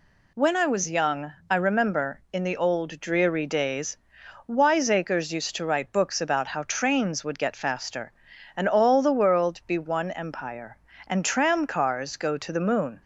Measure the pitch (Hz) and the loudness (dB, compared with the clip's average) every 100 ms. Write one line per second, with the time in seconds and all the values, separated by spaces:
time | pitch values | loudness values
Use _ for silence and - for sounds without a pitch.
0 | _ _ _ - 302 359 339 214 165 165 | _ _ _ 0 2 2 0 0 0 0
1 | 151 143 147 - _ 185 190 214 226 160 | 0 0 -6 -14 _ 0 2 2 2 0
2 | 139 - _ 185 185 180 175 170 160 156 | -2 -6 _ -4 -4 0 0 0 -2 -10
3 | - 170 180 165 147 151 139 135 156 - | -2 2 2 2 -2 -2 -2 -4 -8 -12
4 | _ - - - - 233 285 320 247 202 | _ -20 -20 -20 -4 2 4 4 4 2
5 | 175 180 156 160 - - 160 147 139 202 | 2 -2 -2 -6 -6 -6 -2 -2 0 0
6 | 180 - 156 139 131 151 147 - 254 277 | 0 -2 -2 -2 -2 -6 -6 -2 0 2
7 | 202 156 151 139 135 - 143 127 - 127 | 0 -2 -6 -2 -4 -2 -4 -4 -6 -10
8 | 113 _ _ - - - 190 214 233 262 | -10 _ _ -20 -14 -4 2 4 6 6
9 | 277 262 202 180 175 170 - 175 156 165 | 4 4 4 4 2 -4 -4 -4 -2 -4
10 | 175 - 165 - 131 120 117 - _ - | -2 -6 -8 -8 -10 -12 -14 -20 _ -20
11 | - 185 170 - 311 339 302 175 135 127 | -2 -2 0 0 2 2 0 0 0 0
12 | 139 - 156 147 - 165 185 233 143 107 | -6 -4 -2 -2 -4 -2 0 0 -2 -6